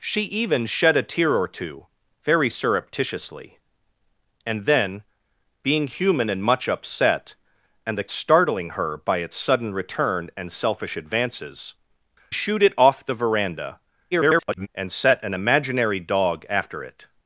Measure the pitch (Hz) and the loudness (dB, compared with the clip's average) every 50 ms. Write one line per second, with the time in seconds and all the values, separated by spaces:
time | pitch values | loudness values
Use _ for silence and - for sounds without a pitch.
0 | - - - 214 214 165 185 214 233 202 156 123 117 110 - - 170 165 156 139 | -6 -2 -2 -2 -2 -2 -4 -4 0 0 0 0 0 -2 0 4 4 4 4 4
1 | 120 - - 170 170 156 131 104 92 87 - - 92 80 71 69 - _ _ _ | 0 0 -2 0 2 2 2 2 0 -2 -4 -8 -8 -10 -10 -14 -18 _ _ _
2 | _ _ _ _ _ 147 160 165 143 117 - - - 123 104 92 - _ - - | _ _ _ _ _ 0 2 2 2 0 -2 -2 0 0 0 0 -2 _ -4 -4
3 | 135 - - 87 - - 78 71 67 - - _ _ _ _ _ _ _ _ _ | -4 -4 -4 -8 -8 -10 -14 -16 -16 -18 -20 _ _ _ _ _ _ _ _ _
4 | _ _ _ _ _ _ _ _ _ 117 110 107 101 143 151 131 104 95 95 104 | _ _ _ _ _ _ _ _ _ -6 -6 -2 2 2 2 2 2 -2 -4 -10
5 | - _ _ _ _ _ _ _ _ _ _ _ _ 135 151 156 151 127 - - | -14 _ _ _ _ _ _ _ _ _ _ _ _ 0 0 0 0 -2 -4 -2
6 | 180 196 175 135 117 107 98 95 98 113 127 127 - 113 92 - - - - - | 0 2 2 2 0 0 -2 0 2 2 2 2 0 -4 -4 -4 -4 -14 -2 2
7 | 135 117 90 71 _ - - _ _ _ _ _ _ _ _ _ _ 113 107 101 | 2 2 2 0 _ -14 -20 _ _ _ _ _ _ _ _ _ _ -6 -4 -4
8 | 101 - - - - - 156 170 180 151 117 95 87 82 - - 85 78 76 73 | -6 -6 -8 -10 2 4 4 6 6 2 0 -2 -4 -6 -4 -4 -4 -4 -4 -4
9 | _ - 92 90 85 80 - - - - 131 120 117 110 95 98 95 - - - | _ -2 0 0 -2 -4 -8 -6 0 0 2 2 0 -4 -4 -4 -6 -4 -4 -2
10 | 147 120 95 87 85 85 _ 101 92 85 - - - 113 104 - 107 90 - - | 0 0 0 -2 -4 -8 _ -10 -10 -8 -6 -2 -2 -2 -2 -2 -6 -8 -8 -10
11 | 78 76 113 113 123 120 - - 80 71 67 - - - - _ _ _ _ _ | -6 -4 -2 -2 -2 -2 -4 -10 -12 -12 -12 -14 -16 -16 -18 _ _ _ _ _
12 | _ _ _ _ _ _ - - - 202 214 214 202 196 - - 127 135 135 - | _ _ _ _ _ _ -6 -4 -2 -2 2 4 4 4 6 8 6 6 6 4
13 | - - 127 107 120 113 110 107 101 92 82 76 73 67 65 _ _ _ _ _ | -6 -6 -2 0 2 2 2 2 2 0 -4 -6 -8 -8 -10 _ _ _ _ _
14 | _ _ 175 170 151 151 165 170 - - - 92 98 - _ 101 98 92 - - | _ _ 0 2 4 4 4 2 0 -2 -6 -6 -8 -10 _ -8 -6 -4 -4 2
15 | - 131 127 - - 101 98 92 98 117 131 151 143 131 127 127 117 107 101 95 | 4 4 4 4 0 -6 -4 -2 0 2 2 2 2 0 0 0 0 0 0 -4
16 | 85 - 101 98 95 87 85 78 - - 101 98 - - - 76 67 64 _ - | -2 0 0 2 2 2 0 -2 -6 -2 -2 -2 -2 -4 -10 -12 -12 -12 _ -20
17 | - _ _ _ _ | -20 _ _ _ _